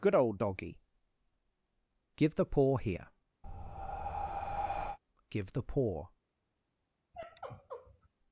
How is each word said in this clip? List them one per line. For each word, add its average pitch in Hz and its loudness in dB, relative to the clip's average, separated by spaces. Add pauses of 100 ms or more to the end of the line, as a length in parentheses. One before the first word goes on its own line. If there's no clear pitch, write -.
Good 196 6
old 117 6
doggy! 95 -2 (1400)
Give 156 4
the 180 2
paw 135 4
here! 87 -4 (2250)
Give 101 -6
the - -2
paw! 101 -2 (2250)